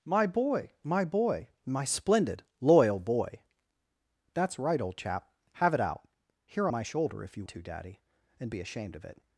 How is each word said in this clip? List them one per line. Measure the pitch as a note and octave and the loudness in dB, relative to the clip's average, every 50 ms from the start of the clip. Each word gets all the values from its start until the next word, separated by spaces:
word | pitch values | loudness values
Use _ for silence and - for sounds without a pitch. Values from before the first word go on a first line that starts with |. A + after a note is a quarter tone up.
| _ | _
My | D#3 F3+ G#3+ G#3+ | 0 2 2 2
boy! | F#3+ F3+ A#3 B3+ C#4+ C4 D3+ - - _ _ _ | 2 2 0 0 0 0 -2 -4 -8 _ _ _
my | D3 F3 G3 F#3+ | -2 0 0 0
boy! | D#3 F3 G3+ A#3 A3+ C3+ D#2+ A#2+ _ _ _ _ | 0 0 0 0 0 0 -2 -6 _ _ _ _
my | C3 C3 C3+ C#3 | -4 -4 -4 -2
splendid, | C3 - - - F#3+ G#3 A3+ F3+ A2 - - - _ _ _ | -2 -4 -2 2 4 4 4 4 0 -2 -8 -12 _ _ _
loyal | B2 C#3 E3+ E3 B2 G#2+ G2+ G2 | 6 8 8 10 8 6 2 -2
boy!" | F2+ A2+ A#2+ A#2+ F#2+ F#2+ - - _ _ _ _ _ _ _ _ _ _ _ _ _ _ _ _ _ _ _ | -2 0 0 0 -2 -4 -8 -16 _ _ _ _ _ _ _ _ _ _ _ _ _ _ _ _ _ _ _
"That's | E3+ F3+ F3+ - - | -2 -2 -2 -2 -4
right, | B2+ D#3 E3+ C#3 | -2 -2 0 0
old | G#2 F#2 F#2 | -2 -4 -6
chap, | - - G2+ F2+ F#2+ _ _ _ _ _ _ _ | -6 -6 -6 -6 -6 _ _ _ _ _ _ _
have | - F3 F3 D#3 | 2 2 2 4
it | B2+ | 2
out. | G#2+ E2+ D2 - _ _ _ _ _ _ _ _ _ | 0 -2 -2 -8 _ _ _ _ _ _ _ _ _
Here | _ - G#3 G#3 F3 | _ -4 -2 0 0
my | B2 A#2 | 0 -2
shoulder, | G#2+ - - D3+ E3 C#3+ G2+ G2+ G2+ | -4 -4 -2 -2 -2 -2 -4 -8 -12
if | F#2+ - | -10 -12
you | - F#2+ - | -12 -12 -12
to, | - F2+ | -14 -14
daddy, | F2+ F#2 E2 E2 E2+ F#2+ G#2 _ _ _ _ _ _ _ _ _ | -12 -10 -10 -10 -10 -12 -16 _ _ _ _ _ _ _ _ _
and | C3 A2+ | -8 -8
be | A2+ F#2+ | -6 -6
ashamed | F2 - - A#2+ G#2+ F#2+ D#2 | -8 -8 -8 -8 -8 -8 -10
of | D#2 - | -12 -14
it!" | - - - _ _ _ | -16 -18 -18 _ _ _